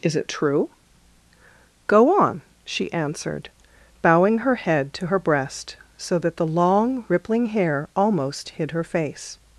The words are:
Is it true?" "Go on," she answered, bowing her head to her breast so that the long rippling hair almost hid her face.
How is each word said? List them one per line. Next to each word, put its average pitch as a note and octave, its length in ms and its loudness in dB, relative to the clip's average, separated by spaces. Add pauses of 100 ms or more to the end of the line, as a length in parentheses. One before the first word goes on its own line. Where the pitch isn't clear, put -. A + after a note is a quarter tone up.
Is D#3+ 140 0
it - 140 -2
true?" D#3 420 -2 (1160)
"Go C4+ 340 6
on," C#3 200 0 (220)
she - 280 -6
answered, D3+ 580 -6 (520)
bowing F#3+ 380 4
her B3 160 0
head C#3+ 380 -2
to F#3 140 -6
her F#3+ 120 0
breast - 560 -2 (220)
so - 220 -4
that E3 180 -2
the E3+ 80 0
long G3 640 2
rippling A3 400 0
hair E3 480 0
almost F#3 540 0
hid D#3 220 -6
her E3 120 -4
face. - 560 -6 (180)